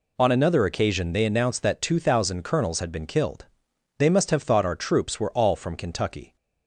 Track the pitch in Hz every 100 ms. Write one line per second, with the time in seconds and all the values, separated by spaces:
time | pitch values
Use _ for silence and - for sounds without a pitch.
0 | _ - 127 127 151 165 92 - 107 92
1 | 85 90 110 110 123 - 107 92 - 170
2 | 156 120 95 90 85 160 98 82 87 82
3 | 78 156 107 - - _ _ _ _ _
4 | 151 185 - 151 - 110 92 85 - 156
5 | 82 - 104 120 107 85 92 87 87 -
6 | 101 73 - _ _ _